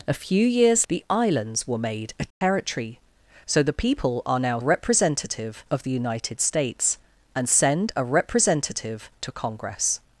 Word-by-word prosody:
A 145 - 0
few 195 - +1
years 235 -1 +5
the 170 - -3
islands 135 - 0
were 120 -2 -3
made 110 -1 -6
a - - -3
territory. 135 - -3 0.5
So 150 - +3
the 150 +1 -1
people 140 - -1
are 130 - 0
now 125 -2 -1
representative 150 - 0
of 145 -3 -2
the 130 - -6
United 120 -3 -4
States, - - +1 0.4
and 125 - -2
send 170 - +4
a 135 - -1
representative 150 - 0
to - - -8
Congress. 110 -1 -2
140 Hz, 145 wpm, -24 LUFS, 115-195 Hz, 0.5 s, years